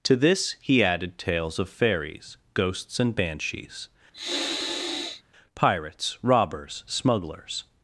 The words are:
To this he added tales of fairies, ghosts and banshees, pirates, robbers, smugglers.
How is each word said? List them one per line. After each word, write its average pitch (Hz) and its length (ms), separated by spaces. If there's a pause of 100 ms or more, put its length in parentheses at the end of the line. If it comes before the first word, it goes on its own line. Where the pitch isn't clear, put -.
To 135 120
this 160 440
he 127 240
added 87 340
tales 82 420
of 92 100
fairies, 85 680 (160)
ghosts - 460
and 120 160
banshees, - 760 (1700)
pirates, 90 680
robbers, 95 640
smugglers. - 760 (180)